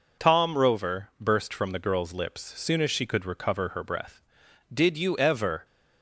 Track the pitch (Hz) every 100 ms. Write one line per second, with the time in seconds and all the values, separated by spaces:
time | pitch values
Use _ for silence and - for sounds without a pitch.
0 | _ _ 165 165 165 147 131 110 90 92
1 | 101 _ 110 107 - - 95 92 98 92
2 | 85 90 87 - - - - 165 151 -
3 | 127 110 92 87 - 98 92 90 87 85
4 | - - _ _ - _ _ 120 175 156
5 | 185 160 151 131 101 80 - _ _ _